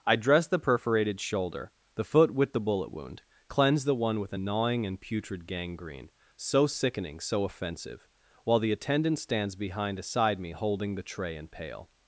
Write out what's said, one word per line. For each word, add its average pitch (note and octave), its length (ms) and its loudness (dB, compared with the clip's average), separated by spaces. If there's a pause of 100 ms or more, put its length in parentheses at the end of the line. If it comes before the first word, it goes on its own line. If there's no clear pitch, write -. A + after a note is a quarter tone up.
I A2+ 100 6
dress C#3 320 4
the F#3 100 2
perforated A2+ 640 2
shoulder, F2+ 500 -4 (220)
the A2 100 -4
foot D#3 280 6
with C3 220 0
the B2+ 60 0
bullet G2+ 320 0
wound, C2+ 300 -10 (280)
Cleanse C#3 340 4
the C#3 120 2
one A2+ 260 0
with G2 100 -6
a - 60 -6
gnawing A2 500 0
and F#2+ 160 -6
putrid G2+ 460 -6
gangrene, F2 640 -8 (260)
so C#3+ 300 4
sickening, F#2 520 -4
so G#2 240 -2
offensive, E2+ 640 -8 (380)
While A2+ 160 4
the A2 100 2
attendant D3 480 2
stands G#2 380 -2
behind G2+ 420 -4
aside G#2+ 400 0
me F2 140 -8
holding G2+ 420 -2
the F#2 80 -6
tray F2 320 -6
and D#2 160 -12
pail. C#2+ 380 -12 (180)